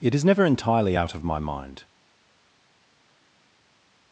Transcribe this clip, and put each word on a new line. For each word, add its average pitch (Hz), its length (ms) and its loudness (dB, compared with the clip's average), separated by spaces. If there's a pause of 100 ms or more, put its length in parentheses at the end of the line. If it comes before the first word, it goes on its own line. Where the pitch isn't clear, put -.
It 123 140 0
is 143 100 0
never 196 180 4
entirely 113 540 2
out 85 180 -2
of 80 120 -10
my 78 140 -2
mind. 69 440 -10 (2250)